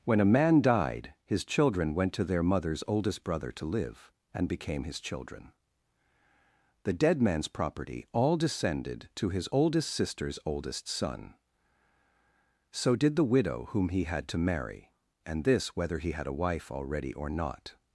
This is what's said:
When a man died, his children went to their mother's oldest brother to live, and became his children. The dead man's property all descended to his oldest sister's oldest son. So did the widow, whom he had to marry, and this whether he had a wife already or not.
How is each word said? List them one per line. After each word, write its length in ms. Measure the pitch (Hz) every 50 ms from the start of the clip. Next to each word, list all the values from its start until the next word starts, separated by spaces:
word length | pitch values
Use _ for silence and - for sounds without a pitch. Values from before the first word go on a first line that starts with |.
| _
When 160 | - 113 104
a 120 | 101 98
man 300 | 110 135 156 165 165 151
died, 520 | 123 131 120 107 80 64 58 58 57 - - _ _
his 200 | _ 107 92 -
children 480 | - - - 151 139 104 90 82 78 76
went 180 | 87 92 92 -
to 100 | - 95
their 180 | 82 92 85
mother's 420 | 82 90 98 92 80 80 78 78 -
oldest 360 | - 104 107 95 107 92 -
brother 300 | _ 95 82 78 65 62
to 140 | - - -
live, 440 | 80 92 117 78 58 55 - - - _ _ _ _ -
and 140 | 98 90 -
became 360 | 90 - - - 76 71 71
his 140 | 80 69 -
children. 540 | - - 85 67 62 - - 50 - - _ _ _ _ _ _ _ _ _ _ _ _ _ _ _ _ _ _ _ _ _ _ _ _ _ _ _
The 80 | 104
dead 280 | 92 85 151 156 180 143
man's 280 | 120 104 82 78 76 -
property 580 | - - 90 76 - - 71 65 62 60 - _
all 240 | - 120 123 147 175
descended 760 | 156 165 151 - - - 95 76 69 62 65 60 58 - - _
to 140 | - - 92
his 180 | 90 92 85 -
oldest 400 | - 135 151 170 160 165 147 -
sister's 480 | - - 101 - - - 73 71 71 - _
oldest 420 | 80 73 71 - 69 64 - -
son. 500 | - - - 107 78 60 50 50 50 - _ _ _ _ _ _ _ _ _ _ _ _ _ _ _ _ _ _ _ _ _ _ _ _ _ _ _
So 220 | - - - 131 123
did 220 | 113 139 151 151
the 80 | 170 156
widow, 440 | 113 120 135 107 85 62 58 60 -
whom 180 | - 107 92 87
he 160 | 92 95 87
had 240 | 82 90 73 69 -
to 100 | - 85
marry, 540 | 85 92 87 76 62 53 50 50 50 _ _ _ _ _ _ _ _
and 200 | 82 80 78 73
this 300 | 131 131 101 - - -
whether 220 | 87 85 80 87 78
he 140 | 76 87
had 160 | 76 78 73 67
a 100 | 69 71
wife 320 | 90 90 85 76 - -
already 440 | 64 71 69 67 73 73 71 67 -
or 160 | - 76 73
not. 460 | 76 80 82 69 - - _ - - _ _ _